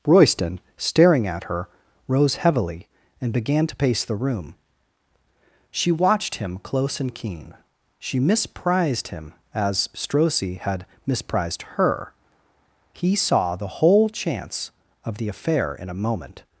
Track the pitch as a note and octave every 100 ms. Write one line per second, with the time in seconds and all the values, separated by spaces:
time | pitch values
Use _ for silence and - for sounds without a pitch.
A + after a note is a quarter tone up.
0 | - F#3 D#3 - E2+ F2+ _ _ - -
1 | F3 D3 G2 E2+ - F2 F2+ _ _ _
2 | - C3 C#3+ - E3+ C#3+ F2 E2+ - _
3 | _ _ A#2+ A#2 A#2 D3+ D#3+ - C3+ A#2
4 | - G#2 C3+ A2+ D2 - _ _ _ _
5 | _ _ _ _ _ _ _ - F3 E3
6 | F#3 G#3+ - - F#2+ F#2 - C3+ C#3 -
7 | C3 - G#2+ E2 C#2 - _ _ _ _
8 | - B2+ C#3+ A3 - - F3 F#3 E3 A#2+
9 | - E2+ D#2 - _ A2+ G2+ G2 - -
10 | - C#3+ D#3+ - F#2+ F2+ - F#2+ - _
11 | - B2+ - G2+ E2+ - - - F3 -
12 | - _ _ _ _ _ _ _ _ -
13 | F3+ G3+ - A#2 F2 F2+ G2 - D#3+ G3+
14 | A3 - F3 A2+ - - - _ _ _
15 | - G#2+ G#2+ - - D#3 D#2 C#2+ F#2 F2+
16 | A2 G#2+ C#2+ - _ _